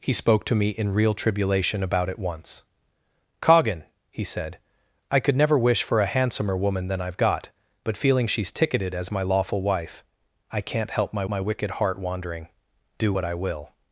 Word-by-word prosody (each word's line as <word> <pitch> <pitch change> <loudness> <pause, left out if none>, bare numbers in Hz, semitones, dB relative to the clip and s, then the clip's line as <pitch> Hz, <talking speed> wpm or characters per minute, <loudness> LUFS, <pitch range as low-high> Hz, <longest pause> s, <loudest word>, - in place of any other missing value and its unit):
He 130 - 0
spoke 110 -2 +5
to 120 - +1
me 105 -1 +2
in 105 -1 -3
real 110 +1 +3
tribulation 100 -2 0
about 90 -1 0
it 95 - -7
once. 85 -5 -5 0.8
'Coggan,' 135 - +5 0.2
he - - -6
said, - - -1 0.5
'I 140 - +5
could 140 0 +2
never 150 +2 +5
wish 120 -1 +4
for 110 - +2
a - - +3
handsomer 105 -3 +1
woman 95 -1 -1
than 95 0 -3
I've 90 -1 -6
got, - - +1 0.3
but 110 - -3
feeling 130 0 +2
she's 105 -3 +2
ticketed 100 - 0
as 90 +2 -3
my 100 -2 -2
lawful 95 +1 0
wife, 95 -4 -3 0.5
I - - -2
can't - - -4
help - - -1
my 100 -2 -2
my 100 -2 -2
wicked 105 0 -3
heart 95 +1 -1
wandering, 90 -3 -6 0.5
do 105 -3 +1
what 95 -2 -1
I 85 - -3
will. 85 -5 -6
100 Hz, 190 wpm, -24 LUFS, 95-110 Hz, 0.8 s, spoke